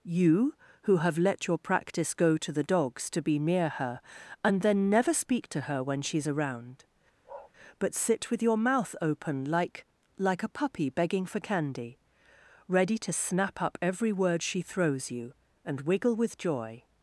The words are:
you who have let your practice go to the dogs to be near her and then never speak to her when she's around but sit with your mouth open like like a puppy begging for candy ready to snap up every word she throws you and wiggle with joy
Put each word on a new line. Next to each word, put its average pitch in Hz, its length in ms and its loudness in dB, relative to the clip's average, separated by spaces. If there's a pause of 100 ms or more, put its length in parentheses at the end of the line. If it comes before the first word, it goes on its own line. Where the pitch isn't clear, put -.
you 180 520 4 (280)
who 196 140 4
have 160 220 2
let 185 260 2
your 165 140 0
practice - 560 -2
go 165 200 4
to 156 160 -6
the 147 120 0
dogs 165 480 0
to 170 100 -2
be 147 160 2
near 165 320 2
her 123 320 -6 (420)
and 196 180 4
then 196 280 4
never 240 240 4
speak - 360 -2
to 151 120 -4
her 131 220 -4
when 139 180 -2
she's 151 260 -2
around 131 600 -4 (920)
but - 160 -2
sit - 360 -2
with 233 120 -2
your 226 160 2
mouth 240 420 0
open 151 500 -2
like 170 360 -2 (320)
like 190 240 0
a 220 60 -4
puppy 170 420 -2
begging 180 340 0
for 202 160 -6
candy 135 560 -4 (720)
ready 185 300 2
to - 140 -6
snap - 500 -2
up - 180 -4
every 185 320 0
word 180 300 0
she - 180 -4
throws 151 500 -2
you 120 220 -8 (320)
and 143 180 -6
wiggle 196 320 0
with 220 220 -2
joy 117 480 -6 (180)